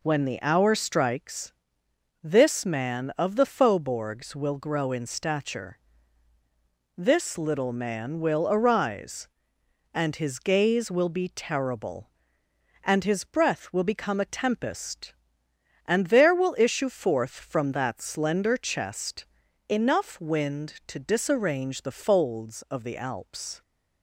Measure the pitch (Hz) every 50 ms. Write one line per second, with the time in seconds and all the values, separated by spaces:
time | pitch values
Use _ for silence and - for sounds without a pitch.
0 | _ 156 156 143 139 131 120 - - 143 160 180 196 214 220 - - - - 170
1 | 135 123 117 147 _ - - - - - _ _ _ _ _ _ _ _ _ _
2 | _ _ _ _ - 156 170 220 285 311 - - - 196 160 135 127 127 123 123
3 | 127 135 - - 165 190 202 233 269 - - - 262 233 202 180 147 135 123 117
4 | 110 107 110 117 - - - 143 143 143 143 139 - 151 147 147 139 131 127 120
5 | 120 - - - - 160 151 143 - - - 101 98 90 - _ _ _ _ _
6 | _ _ _ _ _ _ _ _ _ _ _ _ _ _ _ _ _ _ _ -
7 | 175 226 302 349 - - - - 160 151 151 139 131 127 120 120 123 120 113 110
8 | 113 131 156 165 160 160 151 151 170 - 208 214 233 240 233 202 151 117 104 95
9 | - - - - - _ _ _ _ _ _ _ _ _ _ _ _ _ - -
10 | 165 156 143 - 165 143 127 - _ - 190 196 208 226 226 240 226 - 180 180
11 | 175 175 160 185 180 180 _ - - - 165 139 135 131 123 110 - 98 85 92
12 | - _ _ _ _ _ _ _ _ _ _ _ _ _ _ _ - 190 196 196
13 | 180 202 208 180 - _ - 311 330 269 175 - - - - 180 180 185 220 -
14 | - 208 202 196 196 _ - - - 254 233 - - 113 85 - - - - _
15 | - - _ _ _ _ _ _ _ _ _ _ _ _ _ _ _ - 170 190
16 | 196 160 226 247 294 330 359 349 370 370 - - 220 233 - - 277 262 - -
17 | - 196 151 127 120 123 - - - - - 165 143 139 127 156 131 120 113 -
18 | - - - 160 151 151 165 185 196 220 247 247 - - - - 110 95 110 -
19 | - - - - - _ _ _ _ _ _ _ _ - 214 214 226 247 302 381
20 | 392 - - - 170 151 160 151 147 143 143 143 151 147 - - _ - - 143
21 | 135 - 202 240 - - 294 254 214 170 143 135 131 135 131 - _ 135 - -
22 | - - 202 185 156 123 113 113 113 113 117 - - _ 139 127 110 120 - -
23 | 120 131 117 92 - _ - - - - - - _ _ _ _ _ _ _ _